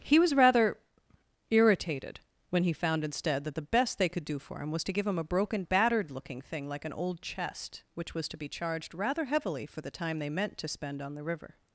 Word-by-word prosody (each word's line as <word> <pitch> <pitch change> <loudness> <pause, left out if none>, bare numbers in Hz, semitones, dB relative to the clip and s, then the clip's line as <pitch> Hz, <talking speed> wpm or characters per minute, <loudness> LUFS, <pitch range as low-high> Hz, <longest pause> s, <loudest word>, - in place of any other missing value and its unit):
He 300 +3 +7
was 335 -4 +5
rather 255 -5 +7 0.7
irritated 205 -10 +4 0.3
when 180 -1 +3
he 175 -2 +2
found 160 -1 0
instead 150 -1 -1
that 155 -2 -5
the 160 - -3
best 235 - +2
they 185 -3 +3
could 175 -2 -6
do 145 -1 -4
for 135 - -12
him 150 +1 -5
was 165 0 -1
to 195 - -3
give 205 +2 0
him 190 -4 0
a - - -1
broken 190 +5 0
battered 205 +1 +3
looking 130 -1 -9
thing 140 +1 -7
like 145 +1 -7
an 155 -3 -6
old 175 +1 -4
chest, - - -7
which 170 0 -7
was 165 -2 -3
to - - -10
be 150 -2 -7
charged 165 +1 -5
rather 275 - -1
heavily 220 - -1
for 155 +1 -11
the - - -8
time 165 -3 -4
they 145 -1 -4
meant 195 +7 -2
to 155 - -5
spend 140 -1 -6
on 140 +1 -8
the 150 0 -10
river. 170 0 -6
165 Hz, 235 wpm, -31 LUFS, 150-205 Hz, 0.7 s, He